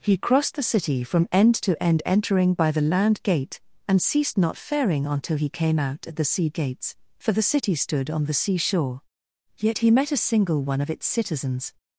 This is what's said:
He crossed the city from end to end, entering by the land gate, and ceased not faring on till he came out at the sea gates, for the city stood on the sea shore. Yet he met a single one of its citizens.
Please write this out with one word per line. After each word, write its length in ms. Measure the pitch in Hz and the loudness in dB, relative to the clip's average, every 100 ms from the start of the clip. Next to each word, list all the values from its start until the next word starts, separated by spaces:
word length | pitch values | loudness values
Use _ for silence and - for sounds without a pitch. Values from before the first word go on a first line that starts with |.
He 140 | - 190 | 2 0
crossed 380 | - 262 - | 2 2 0
the 80 | - | -4
city 400 | 240 208 - 131 | -2 -2 0 -2
from 240 | 123 170 165 | 0 0 2
end 220 | 185 226 226 | 4 4 4
to 200 | - 165 | 0 0
end, 200 | 175 160 - | 2 2 2
entering 480 | 196 - 190 185 | 0 2 2 2
by 160 | 180 160 | 2 2
the 100 | 151 | 2
land 400 | 147 180 214 208 | 0 2 2 0
gate, 400 | - 160 131 - - - - | 0 -2 -2 -12 -20 -14 0
and 140 | 190 | 0
ceased 340 | - 294 294 | 2 -2 0
not 220 | - 170 - | 0 0 -2
faring 480 | - 294 240 147 | -4 -2 0 0
on 160 | 139 143 | -2 -4
till 160 | - 151 | -2 -2
he 100 | 151 | -2
came 300 | - 160 160 | -2 0 0
out 300 | 139 147 - | -2 -6 -10
at 80 | |
the 100 | 151 | -4
sea 240 | 147 - 160 | -4 -2 -2
gates, 460 | 165 139 127 - - - _ | -2 -6 -6 -10 -14 -20 _
for 140 | - | -2
the 100 | 196 | 0
city 320 | - 294 - | 0 0 0
stood 340 | 160 - 143 135 | -2 -2 -4 -2
on 160 | 156 | -4
the 80 | 147 | -2
sea 240 | 147 - 180 | -2 -2 -2
shore. 440 | - 185 135 127 _ _ _ _ _ _ | 0 0 -2 -6 _ _ _ _ _ _
Yet 180 | 214 220 | -4 2
he 140 | 226 | 4
met 200 | 233 294 | 4 2
a 60 | 277 | -2
single 460 | - 220 185 151 | 0 0 2 0
one 180 | 139 135 | 0 -2
of 100 | 143 | -2
its 160 | - - | -4 -4
citizens. 680 | - - 147 135 127 - _ _ | -4 -2 -2 -2 -4 -6 _ _